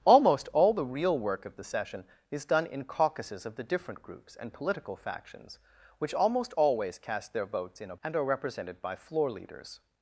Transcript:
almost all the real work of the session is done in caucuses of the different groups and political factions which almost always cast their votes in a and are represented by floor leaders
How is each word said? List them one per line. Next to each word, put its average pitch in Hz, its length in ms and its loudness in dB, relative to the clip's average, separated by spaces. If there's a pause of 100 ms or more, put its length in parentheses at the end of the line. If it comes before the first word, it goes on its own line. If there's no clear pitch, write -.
almost 202 480 8
all 185 220 6
the 190 120 -2
real 147 340 0
work 101 260 -2
of 101 100 -10
the 98 80 -14
session 101 400 -6 (280)
is 143 120 -6
done 160 220 2
in 135 200 -8
caucuses - 600 -2
of 113 100 -8
the 127 80 -8
different 175 380 -4
groups - 340 -16
and 117 160 -12
political 147 440 -6
factions - 640 -12 (400)
which 151 140 -4
almost 233 420 0
always 117 440 2
cast - 340 -6
their 104 120 -2
votes 92 360 -6
in 98 100 -12
a 90 120 -12
and 156 120 -6
are 151 100 0
represented 123 560 -6
by 92 140 -6
floor 151 360 -2
leaders - 500 -16 (220)